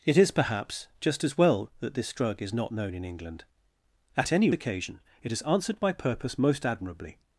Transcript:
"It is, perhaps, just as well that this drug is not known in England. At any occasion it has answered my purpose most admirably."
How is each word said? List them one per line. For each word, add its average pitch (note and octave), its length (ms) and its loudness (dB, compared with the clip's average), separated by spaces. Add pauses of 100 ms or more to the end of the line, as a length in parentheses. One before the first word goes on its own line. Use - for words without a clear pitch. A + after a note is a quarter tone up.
"It D3+ 140 4
is, F#3 140 8
perhaps, - 560 -2 (120)
just - 240 0
as C#3 140 -2
well B2 320 4 (100)
that - 140 -6
this - 180 -4
drug A2 300 -2
is G2+ 120 -6
not A2+ 180 -4
known G#2 240 -4
in F2+ 100 -8
England. E2 380 -10 (720)
At - 140 0
any F#3 220 4
occasion F#2+ 480 -4 (220)
it A#2+ 80 -6
has A2+ 120 -4
answered G3 380 0
my G3 100 2
purpose B2+ 480 -4
most C#3 260 2
admirably." F2+ 540 -6 (200)